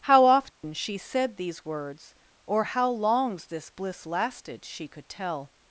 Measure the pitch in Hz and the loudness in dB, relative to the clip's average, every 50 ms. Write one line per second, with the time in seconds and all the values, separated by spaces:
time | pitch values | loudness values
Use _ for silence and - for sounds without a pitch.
0 | - - 269 262 254 254 254 277 269 - _ _ - 156 156 - - - 202 190 | 6 8 8 8 10 10 8 6 4 -2 _ _ -14 -10 -10 -8 -8 -6 -8 -8
1 | - - - 262 254 254 208 190 180 175 160 - _ 156 156 151 147 143 143 151 | -10 -4 -2 0 0 -2 -4 -6 -8 -8 -8 -8 _ -8 -6 -6 -6 -8 -10 -14
2 | - - _ _ _ _ _ _ _ - 202 220 214 - - 247 247 254 247 220 | -18 -20 _ _ _ _ _ _ _ -2 0 0 0 0 0 0 0 0 0 0
3 | 208 214 226 254 269 247 202 165 - _ 170 160 - - _ - 190 190 180 - | 2 2 2 2 2 -2 -4 -8 -10 _ -10 -10 -10 -12 _ -8 -6 -6 -8 -8
4 | - 160 165 180 214 254 247 - _ - 123 110 - - - - 160 143 - 151 | -10 -6 -2 -2 -2 -4 -6 -12 _ -14 -14 -14 -14 -16 -12 -12 -12 -12 -12 -18
5 | 135 _ - - 196 180 160 143 139 139 _ _ _ _ | -18 _ -12 -8 -6 -6 -6 -6 -8 -12 _ _ _ _